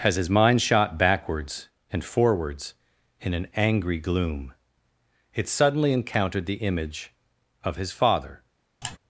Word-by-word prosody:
As 105 -5 +4
his 95 -1 -2
mind 115 +3 +6
shot 105 -7 +3
backwards 80 -5 0 0.2
and - - -4
forwards 85 -12 0 0.5
in 90 - -4
an 85 +2 -5
angry 105 -6 +1
gloom, 80 -5 -3 0.8
it - - -3
suddenly 145 -1 +3
encountered 100 -7 -1
the 100 +3 -5
image 80 -6 -5 0.5
of - - -4
his 95 0 -6
father. - - 0
95 Hz, 125 wpm, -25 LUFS, 85-110 Hz, 0.8 s, mind